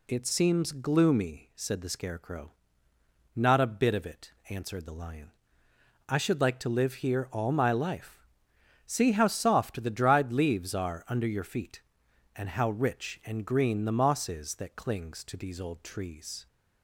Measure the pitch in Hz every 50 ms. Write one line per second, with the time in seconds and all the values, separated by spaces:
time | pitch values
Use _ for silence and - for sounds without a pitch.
0 | _ - 123 123 - - - - 175 175 170 170 165 - 151 135 127 143 147 165
1 | 165 160 143 110 95 82 76 - - _ _ - - - 107 90 87 85 - -
2 | - 92 85 85 - - 90 80 71 - _ _ _ _ _ _ _ _ _ _
3 | _ _ _ _ _ _ _ 117 117 127 131 135 135 110 107 98 127 120 104 101
4 | - 87 78 _ - - _ _ _ - 101 98 87 - 98 92 82 82 78 82
5 | 85 82 80 78 73 73 _ _ _ _ _ _ _ _ _ _ _ _ _ _
6 | _ - 131 147 - - 190 143 143 127 123 - - 127 117 123 131 135 131 -
7 | - 131 123 131 131 127 - 110 107 120 151 156 127 120 117 117 147 185 156 -
8 | - - - _ _ _ _ _ _ _ _ _ _ _ _ _ _ - - -
9 | 233 262 208 202 226 196 - - - 226 214 139 110 - - 127 110 117 107 117
10 | 127 127 139 147 143 120 117 131 160 156 113 95 87 90 - 95 92 90 85 82
11 | - - 123 120 117 117 107 101 - - - 123 90 - - - _ _ _ _
12 | _ _ _ _ _ _ _ - 101 98 85 113 120 113 107 107 131 120 - _
13 | - - - - - - 110 110 101 - 123 135 135 120 107 104 107 110 110 117
14 | 131 143 147 - - - 87 76 73 - - _ 98 87 _ - - 127 110 92
15 | 82 80 76 - - - - 90 98 92 87 87 92 85 85 80 - - - 107
16 | 95 87 78 76 - - - - - _ _ _ _ _ _ _